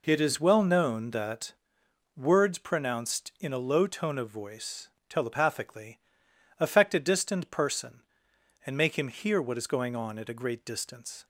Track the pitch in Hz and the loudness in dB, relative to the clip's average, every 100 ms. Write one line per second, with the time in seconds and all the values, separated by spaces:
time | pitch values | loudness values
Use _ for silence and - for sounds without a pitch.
0 | - 151 151 120 165 214 190 180 151 110 | 2 2 2 4 4 6 6 4 2 -2
1 | 117 113 107 113 - _ _ _ _ _ | -4 -4 -4 -6 -12 _ _ _ _ _
2 | _ - 135 190 202 175 - 165 131 120 | _ -4 4 6 4 0 -2 -2 0 -4
3 | 117 - - _ 156 131 127 151 190 - | -4 -8 -8 _ -6 -4 0 2 2 -2
4 | 160 135 113 107 101 110 - - - _ | -4 -4 -6 -8 -12 -12 -12 -12 -16 _
5 | _ - 117 135 156 - - 110 107 - | _ -2 -2 2 0 0 -12 -12 -18 -20
6 | _ _ _ _ _ _ 156 208 202 180 | _ _ _ _ _ _ 4 6 6 2
7 | 143 190 - 190 - - 143 - 120 120 | 2 0 0 -4 -4 -2 -2 -2 -10 -20
8 | _ _ _ _ _ _ - 139 160 - | _ _ _ _ _ _ -8 0 0 0
9 | 135 - 208 202 123 120 - 135 123 120 | -6 -4 -2 0 0 -4 -2 -2 -2 -4
10 | 113 107 110 117 123 117 - 113 - 123 | -6 -8 -10 -6 -6 -6 -8 -10 -10 -14
11 | 110 - | -16 -16